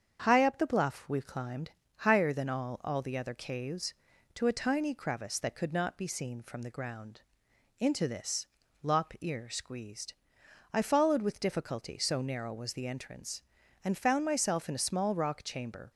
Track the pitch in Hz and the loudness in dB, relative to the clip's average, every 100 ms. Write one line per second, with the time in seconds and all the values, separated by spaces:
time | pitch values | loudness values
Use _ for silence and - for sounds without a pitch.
0 | _ - 220 247 269 - 311 226 143 - | _ -2 6 8 8 4 2 4 2 0
1 | - 143 - 135 123 127 160 _ _ _ | -2 -2 -2 -6 -6 -6 -8 _ _ _
2 | 214 220 160 139 139 131 123 123 - 139 | 4 6 6 2 0 -2 -2 -6 -2 -2
3 | 131 127 123 - - 127 127 180 - - | 0 -4 -4 -6 -6 -4 -4 -4 -6 -8
4 | _ _ _ - 233 233 254 285 302 262 | _ _ _ 2 2 4 0 2 0 -2
5 | - 120 101 - 123 - 165 170 180 - | -2 -2 -4 -2 -4 -2 0 0 -2 -4
6 | 185 - 127 120 - 120 120 123 127 113 | -6 -4 -6 -6 -8 -8 -8 -6 -6 -8
7 | 107 110 _ _ _ _ _ _ 262 285 | -12 -16 _ _ _ _ _ _ 0 2
8 | 147 107 - - - _ _ _ 147 156 | 0 -2 -4 -6 -6 _ _ _ 2 2
9 | 165 - 175 127 117 - - 123 107 104 | 2 -6 -6 -6 -6 -10 -8 -10 -10 -12
10 | - - _ _ - - _ 226 220 285 | -14 -16 _ _ -20 -20 _ -2 4 4
11 | 311 294 208 - 196 - - 117 - - | 6 4 2 0 -2 0 -4 -6 -6 -4
12 | - 139 131 127 117 110 120 - 127 127 | -2 0 -2 -4 -4 -6 -6 -6 -6 -6
13 | - 123 - - _ _ _ _ 190 190 | -10 -14 -10 -12 _ _ _ _ -2 2
14 | 254 277 311 294 - 170 - 135 - 185 | 4 4 2 2 2 0 -2 -2 0 0
15 | 202 185 151 147 - 131 120 95 101 | 0 2 0 -2 -8 -8 -8 -10 -14